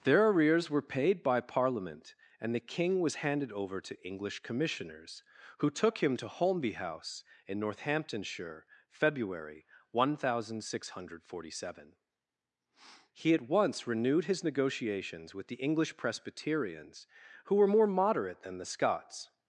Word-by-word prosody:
Their 210 +11 +7
arrears 165 -2 +5
were 145 -2 +1
paid 145 +10 +1
by 125 -3 +3
Parliament, 110 - -2 0.2
and 115 +2 -3
the 120 - -5
king 180 +2 +1
was 155 -4 0
handed 145 -3 -1
over 100 -2 -5
to - - -12
English 100 +2 -6
commissioners, 85 - -5 0.4
who 145 - +3
took 220 +9 +2
him 130 -5 +2
to - - -7
Holmby 175 - 0
House, - - -8 0.2
in 100 +1 -6
Northamptonshire, 110 +1 -4 0.2
February, 95 - -1 0.3
one 130 +5 +3
thousand 115 -5 -2
six - - -6
hundred 85 -3 -13
forty 80 -2 -11
seven. - - -11 1.2
He 165 +1 +4
at 150 -5 0
once 200 -7 +3
renewed 125 +9 +2
his 190 -1 -1
negotiations 105 - -2
with 95 -1 -11
the 120 - -10
English 155 +2 +1
Presbyterians, 115 - -4 0.4
who 195 - +2
were 205 -1 +8
more 215 +1 +7
moderate 190 - +1
than 95 -1 -10
the 90 - -7
Scots. - - -2
130 Hz, 145 wpm, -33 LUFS, 100-160 Hz, 1.2 s, were